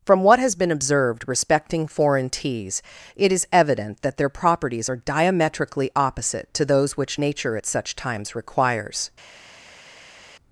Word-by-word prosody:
From 190 Hz, -1 st, +5 dB
what 225 Hz, +5 st, +9 dB
has 255 Hz, -5 st, +1 dB
been 180 Hz, -1 st, 0 dB
observed 135 Hz, -5 st, +1 dB
respecting 155 Hz, +5 st, 0 dB
foreign 140 Hz, -4 st, +1 dB
teas, 110 Hz, -11 st, -4 dB, 0.3 s
it 195 Hz, -1 st, +3 dB
is 185 Hz, -2 st, +2 dB
evident 105 Hz, -, +2 dB
that 140 Hz, -1 st, -3 dB
their 140 Hz, -2 st, +1 dB
properties 140 Hz, -8 st, 0 dB
are 130 Hz, -, -4 dB
diametrically 155 Hz, 0 st, 0 dB
opposite 130 Hz, -4 st, -1 dB
to 150 Hz, -, +1 dB
those 140 Hz, -1 st, +2 dB
which 140 Hz, 0 st, -4 dB
nature 145 Hz, -6 st, -2 dB
at 105 Hz, -, -7 dB
such -, -, -3 dB
times 105 Hz, -4 st, -7 dB
requires. 115 Hz, -1 st, -2 dB
140 Hz, 145 wpm, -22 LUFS, 125-160 Hz, 0.3 s, what